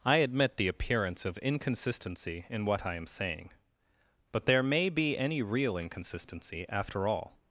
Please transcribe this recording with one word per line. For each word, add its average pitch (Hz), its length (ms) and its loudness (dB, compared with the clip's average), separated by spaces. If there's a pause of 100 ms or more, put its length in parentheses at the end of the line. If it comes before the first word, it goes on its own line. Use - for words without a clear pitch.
I 139 140 6
admit 131 400 4
the 98 100 2
appearance 92 580 0
of 90 140 -2
inconsistency 113 1080 -4
in 107 160 -2
what 101 200 2
I 90 100 -2
am 85 100 -6
saying; 90 460 -6 (800)
but - 160 0
there 131 160 6
may 156 260 2
be 156 280 0
any 143 240 0
real 113 360 0
inconsistency 85 920 -8
after 98 380 -2
all. 98 300 -2 (120)